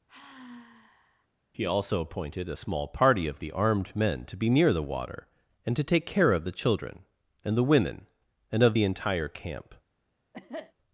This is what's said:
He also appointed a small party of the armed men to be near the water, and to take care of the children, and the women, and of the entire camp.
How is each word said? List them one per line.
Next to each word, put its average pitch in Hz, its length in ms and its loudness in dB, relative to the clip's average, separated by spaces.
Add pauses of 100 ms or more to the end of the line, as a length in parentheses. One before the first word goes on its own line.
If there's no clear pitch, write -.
(1600)
He 110 100 -2
also 92 360 0
appointed 87 480 -6
a 76 80 -6
small 73 320 -4
party 120 400 2
of 73 120 -6
the 76 120 -8
armed 101 440 0
men 82 300 0
to 95 120 -14
be 110 120 0
near 139 240 4
the 80 80 2
water, 67 460 -8 (400)
and 120 100 -2
to 151 60 -2
take 170 240 0
care 165 260 4
of 82 120 0
the 92 60 -4
children, 95 500 -2 (440)
and 107 100 0
the 120 80 2
women, 113 440 2 (440)
and 113 120 4
of 113 140 6
the 107 120 2
entire 92 460 -2
camp. - 440 -12 (1200)